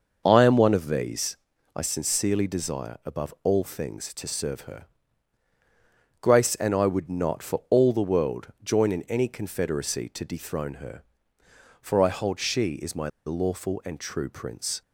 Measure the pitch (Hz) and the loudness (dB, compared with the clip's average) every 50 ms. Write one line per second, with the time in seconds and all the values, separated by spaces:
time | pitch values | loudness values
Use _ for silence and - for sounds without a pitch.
0 | _ _ _ _ _ 95 107 117 123 123 123 120 110 107 107 92 80 76 76 67 | _ _ _ _ _ 8 8 8 8 8 8 8 6 6 6 2 0 -2 -2 -2
1 | 60 60 57 - - - - _ _ _ _ _ _ _ _ - 78 - - 80 | -2 -4 -6 -6 -6 -8 -8 _ _ _ _ _ _ _ _ -6 -6 -4 -4 -4
2 | 73 - - - - 101 101 101 101 95 95 90 78 82 76 67 62 57 58 - | -4 -2 -2 0 2 2 2 2 0 0 -2 -4 -4 -4 -6 -6 -6 -10 -12 -12
3 | _ - 71 80 76 78 - _ _ 95 98 98 90 - - - 80 62 52 52 | _ -8 -6 -6 -6 -6 -8 _ _ 2 2 2 0 -2 -6 -8 -8 -8 -8 -10
4 | - - - - - 76 - - - 73 67 - - - - 57 - _ _ _ | -12 -12 -12 -12 -10 -8 -6 -4 -4 -6 -6 -8 -12 -16 -16 -16 -18 _ _ _
5 | _ _ _ _ _ _ _ _ _ _ _ _ _ _ _ _ _ _ _ _ | _ _ _ _ _ _ _ _ _ _ _ _ _ _ _ _ _ _ _ _
6 | _ _ _ _ - 127 120 120 120 - - - 104 107 101 98 101 98 90 95 | _ _ _ _ 4 6 6 6 6 2 -2 -2 0 0 2 2 2 2 2 0
7 | 82 90 90 90 87 78 - - - - - - _ _ 117 127 127 127 117 113 | -2 -2 -4 -2 0 -2 -2 -4 -6 -6 -6 -6 _ _ 4 4 4 4 2 0
8 | 104 90 95 87 78 67 60 60 - - _ _ 104 - 113 107 110 104 95 85 | 0 2 2 2 2 0 -4 -6 -12 -16 _ _ -4 0 2 2 4 2 0 -2
9 | - - 113 120 127 117 - - 107 92 - - 90 82 80 71 71 - - - | -4 -4 -2 -2 -2 -2 -4 -8 -10 -8 -4 -4 -2 -2 -2 -4 -4 -4 -6 -6
10 | 58 - _ - 82 - 87 78 - - - 80 73 71 67 65 71 58 57 60 | -8 -10 _ -12 -10 -8 -8 -10 -8 -6 -6 -4 -4 -6 -8 -10 -14 -14 -14 -16
11 | _ _ _ _ _ _ _ _ _ _ _ - - - _ _ _ - 104 101 | _ _ _ _ _ _ _ _ _ _ _ -20 -20 -20 _ _ _ 0 4 4
12 | 95 92 92 - 110 101 92 - - - - 131 113 90 73 - 73 82 - 82 | 4 4 2 -2 -4 -4 -4 -4 -4 -4 -2 0 -2 -2 -2 -6 -8 -8 -6 -6
13 | 76 76 _ _ _ 76 82 85 92 92 92 - - 95 92 - _ 90 80 - | -6 -8 _ _ _ -8 -4 -2 -2 -2 -2 -4 -6 -6 -6 -6 _ -10 -10 -10
14 | - - - 85 71 65 - - - 64 58 - - - - - _ _ | -12 -8 -6 -6 -6 -6 -10 -10 -12 -12 -10 -8 -8 -8 -8 -8 _ _